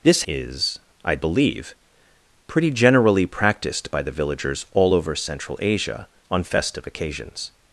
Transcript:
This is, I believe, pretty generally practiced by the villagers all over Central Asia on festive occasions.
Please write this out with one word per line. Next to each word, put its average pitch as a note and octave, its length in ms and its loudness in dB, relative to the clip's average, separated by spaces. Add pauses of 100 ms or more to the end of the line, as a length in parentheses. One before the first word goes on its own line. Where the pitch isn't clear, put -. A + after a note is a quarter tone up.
This E3+ 220 4
is, C2 520 -6 (240)
I E2 120 0
believe, D#2+ 600 0 (760)
pretty D#3+ 220 0
generally A#2 540 6
practiced - 680 -2
by D2 120 -2
the C#2 100 -6
villagers C#2+ 600 -4
all F#2 220 4
over E2 220 0
Central - 480 -8
Asia F#2+ 460 -4 (240)
on F#2 100 0
festive - 440 -4
occasions. - 640 -10 (200)